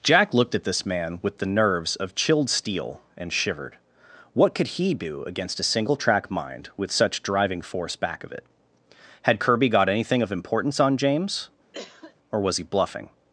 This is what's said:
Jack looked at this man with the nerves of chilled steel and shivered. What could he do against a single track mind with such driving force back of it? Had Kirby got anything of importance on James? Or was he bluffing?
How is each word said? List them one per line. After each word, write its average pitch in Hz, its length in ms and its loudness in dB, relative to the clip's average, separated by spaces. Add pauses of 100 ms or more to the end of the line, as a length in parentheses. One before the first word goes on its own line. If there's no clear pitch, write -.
Jack 190 300 4
looked 120 220 2
at 101 80 -2
this - 200 -2
man 87 380 -4
with 101 160 -4
the - 80 -4
nerves 95 500 0
of 95 200 -8
chilled 151 340 2
steel - 520 -4 (140)
and 85 160 -10
shivered. 73 460 -6 (560)
What 175 220 4
could 160 120 0
he 180 280 -2
do 76 300 -8
against 90 340 -6
a 90 40 -2
single 117 320 0
track 104 360 2
mind 69 440 -8
with 95 160 -4
such - 300 2
driving 98 400 0
force 85 340 -8
back 85 280 -6
of - 80 -16
it? 64 120 -14 (800)
Had 113 160 4
Kirby 123 300 4
got 98 200 4
anything 113 340 2
of 101 80 -2
importance 110 480 -2
on 135 180 4
James? 143 520 -2 (840)
Or 107 80 0
was 95 160 0
he 87 80 -6
bluffing? 92 440 -2 (240)